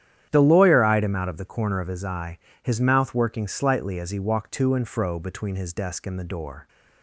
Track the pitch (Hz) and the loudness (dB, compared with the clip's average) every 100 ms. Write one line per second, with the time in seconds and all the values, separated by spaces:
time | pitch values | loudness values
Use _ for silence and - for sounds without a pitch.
0 | _ _ _ 147 143 170 190 139 107 107 | _ _ _ 4 6 8 8 6 6 2
1 | 104 95 90 82 92 - 107 95 87 90 | 2 -2 -4 -6 -8 -4 -2 -2 -4 -6
2 | 95 90 85 85 _ _ - 113 127 135 | -6 -6 -8 -12 _ _ -6 0 2 2
3 | 131 120 117 - 101 - 139 131 85 90 | 0 -2 -2 -2 -6 -2 0 0 -2 -6
4 | 87 101 98 110 - - 131 131 120 - | -6 -4 -2 -4 -4 -2 0 0 -2 -2
5 | 95 85 90 - 104 92 90 95 95 - | -2 -2 -6 -6 -6 -4 -6 -6 -6 -8
6 | 98 92 87 90 76 69 - _ _ _ | -8 -8 -6 -6 -8 -12 -18 _ _ _